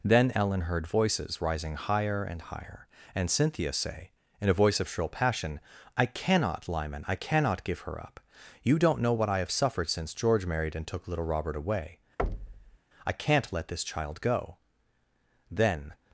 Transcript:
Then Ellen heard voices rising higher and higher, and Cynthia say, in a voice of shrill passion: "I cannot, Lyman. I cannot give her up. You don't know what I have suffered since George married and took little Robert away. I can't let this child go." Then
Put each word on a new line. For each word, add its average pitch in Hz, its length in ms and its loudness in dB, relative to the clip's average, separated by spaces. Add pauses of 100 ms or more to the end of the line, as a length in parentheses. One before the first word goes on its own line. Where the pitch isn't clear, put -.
Then 117 300 6
Ellen 98 280 2
heard 82 260 -2
voices 110 540 0
rising 80 340 -2
higher 104 480 0
and 85 180 -6
higher, - 460 -12 (260)
and 92 160 0
Cynthia 143 420 0
say, - 400 -6 (280)
in 101 100 2
a 92 40 6
voice 101 260 6
of 95 100 -2
shrill 82 200 -2
passion: 85 500 -2 (360)
"I 123 120 2
cannot, 160 600 0
Lyman. 76 400 -4
I 95 80 0
cannot 139 520 0
give 87 140 -2
her 78 200 -8
up. - 220 -16 (420)
You 147 160 4
don't 151 220 4
know 120 100 2
what 110 160 2
I 95 120 0
have 87 120 -4
suffered 107 380 0
since 80 240 -6
George 113 320 2
married 80 300 -2
and 82 120 -6
took - 220 -8
little 82 160 -2
Robert 78 320 -2
away. 82 420 -4 (1080)
I 90 60 -2
can't - 400 0
let 82 160 -4
this 85 160 -6
child 78 340 -6
go." 117 380 -2 (920)
Then 87 440 0 (200)